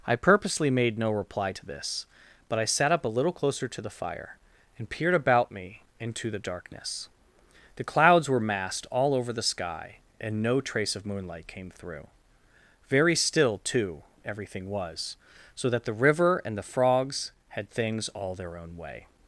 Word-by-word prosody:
I 120 - +4
purposely 180 - +4
made 120 -3 +2
no 110 -1 0
reply 105 -3 -3
to - - -13
this, 70 0 -6 0.4
but 115 - -1
I 110 - +1
sat 140 +8 +3
up 170 - +2
a 110 - -3
little 155 +8 +1
closer 140 -4 -2
to - - -10
the - - -9
fire - - -9 0.5
and 110 -2 -11
peered 175 +3 0
about 130 -8 +4
me 100 +1 -14 0.2
into 115 0 -6
the 105 - -6
darkness. 90 -1 -8 0.7
The - - -7
clouds 165 0 +7
were 130 -2 +2
massed 100 -4 -3
all 135 +3 +2
over 120 -2 -1
the 115 -1 -6
sky - - -3 0.2
and 110 -1 -4
no 125 +4 +2
trace 105 -6 -2
of 105 - -11
moonlight 90 -4 -9
came 95 -1 -13
through. - - -14 0.8
Very 155 +5 +5
still, - - +4
too, - - -1 0.3
everything 100 -2 -9
was, 90 -6 -6 0.4
so 130 - -2
that 120 -1 -2
the 115 - -3
river 155 +9 +4
and 105 -1 -6
the 100 - -6
frogs 130 +3 +1 0.2
had 105 -2 -9
things 110 -2 -3
all 95 -2 -6
their 85 -2 -11
own 85 0 -15
way. 80 -6 -14
115 Hz, 175 wpm, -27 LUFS, 100-135 Hz, 0.8 s, clouds